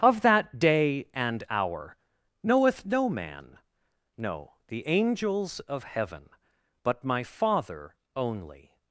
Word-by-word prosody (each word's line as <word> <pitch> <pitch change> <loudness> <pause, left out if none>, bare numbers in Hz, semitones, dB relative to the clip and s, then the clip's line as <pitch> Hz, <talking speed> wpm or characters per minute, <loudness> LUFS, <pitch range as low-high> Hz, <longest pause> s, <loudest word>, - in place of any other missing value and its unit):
"Of 240 -2 +7
that 215 - +5
day 150 -3 +4
and 120 -3 -2
hour 100 -5 -3 0.4
knoweth 255 +2 +4
no 255 +5 +1
man, 70 - -8 0.6
no, 90 -10 -7 0.2
the 115 +5 -8
angels 200 0 +1
of 140 -2 -7
heaven, 90 -12 -6 0.5
but 125 +1 -1
my 125 -2 -1
Father 180 - -2 0.2
only." 110 - -7
135 Hz, 115 wpm, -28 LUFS, -, 0.6 s, Of